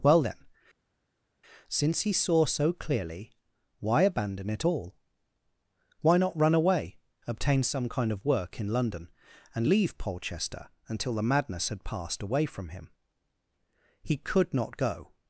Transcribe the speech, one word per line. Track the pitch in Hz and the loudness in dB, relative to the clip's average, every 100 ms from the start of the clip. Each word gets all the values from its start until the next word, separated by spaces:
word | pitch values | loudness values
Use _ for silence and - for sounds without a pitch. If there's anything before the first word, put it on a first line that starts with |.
Well, | 143 165 | 6 6
then, | 117 - - _ _ _ _ _ _ _ _ _ _ - _ | 4 -6 -18 _ _ _ _ _ _ _ _ _ _ -20 _
since | - 147 165 | -2 0 0
he | 214 | -2
saw | - - 165 | -2 2 2
so | 156 - 151 | 2 2 0
clearly, | 175 - 127 82 85 110 _ _ _ _ _ | -2 -2 -2 -2 -8 -14 _ _ _ _ _
why | 104 123 | 0 2
abandon | 196 175 104 95 98 | 2 2 -4 -4 -6
it | 110 | -2
all? | 170 151 87 _ _ _ _ _ _ _ _ _ _ _ | 0 -2 -6 _ _ _ _ _ _ _ _ _ _ _
Why | 156 175 | 4 4
not | 185 160 | 4 2
run | 156 | 4
away, | 165 165 175 87 - _ _ - | 6 4 2 -2 -12 _ _ -8
obtain | 117 143 139 | -2 2 2
some | 127 139 123 | 2 -2 -4
kind | - 117 | 0 0
of | 101 | 0
work | 139 120 87 - | 0 0 -2 -6
in | 104 | -2
London | 117 120 90 85 _ _ - _ | 0 0 -4 -12 _ _ -20 _
and | 110 117 | -2 2
leave | 214 202 - | 2 2 -2
Polchester | - 90 - 82 - - - _ - | -6 -6 -8 -8 -8 -8 -12 _ -10
until | 110 - | -6 -4
the | 110 | -2
madness | 110 139 - 90 - | 0 0 -2 -6 -6
had | 104 | -6
passed | - 101 85 - | -6 -6 -8 -8
away | 98 131 156 | -2 -2 -2
from | - 87 | -6 -12
him? | 92 - _ _ _ _ _ _ _ _ _ _ _ | -12 -16 _ _ _ _ _ _ _ _ _ _ _
He | - 151 | -4 -4
could | - 190 180 | 0 0 2
not | 131 110 - | -2 -4 -2
go. | 123 76 71 _ | -4 -4 -12 _